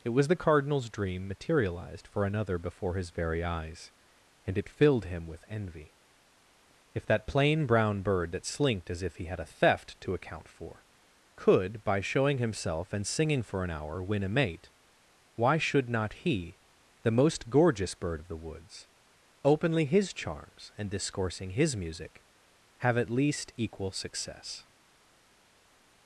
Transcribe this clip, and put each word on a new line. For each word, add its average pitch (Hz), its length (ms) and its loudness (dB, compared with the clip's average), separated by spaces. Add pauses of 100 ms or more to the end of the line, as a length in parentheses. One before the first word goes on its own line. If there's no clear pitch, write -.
It 120 60 -4
was 135 180 4
the 175 80 4
Cardinal's 143 540 2
dream 95 380 -4
materialized 98 800 -2
for 101 180 0
another 98 320 0
before 87 380 -4
his 90 160 -4
very 85 320 0
eyes, 82 480 -6 (540)
and 98 120 -2
it 101 120 -4
filled 135 360 4
him 85 220 -8
with 80 200 -14
envy. 87 480 -10 (1000)
If 117 100 -6
that 107 220 2
plain 147 400 2
brown 107 340 4
bird 90 300 0
that - 140 -8
slinked 120 440 0
as 90 140 -6
if 90 140 -6
he 95 80 -8
had 87 140 -6
a 80 60 -8
theft - 560 0
to 95 140 -2
account - 320 -12
for, - 380 -16 (500)
could, 107 480 2
by 101 180 2
showing 139 380 0
himself 101 540 -4
and 104 120 -4
singing 151 380 0
for 95 200 -2
an 90 60 -2
hour, 78 340 -6
win 101 200 0
a 98 60 -2
mate, 104 420 -2 (640)
why 127 220 2
should 139 300 2
not 113 260 -2
he, 90 440 -4 (460)
the 117 80 4
most 127 380 2
gorgeous 123 440 4
bird 82 280 -6
of 80 100 -16
the 82 80 -8
woods, 80 500 -14 (560)
openly 160 420 4
his 185 280 2
charms - 640 -10
and 104 120 -6
discoursing 92 640 -4
his 131 240 2
music, 82 500 -8 (520)
have 120 200 2
at 117 140 0
least 139 460 0
equal 98 340 -4
success? - 760 -12 (1400)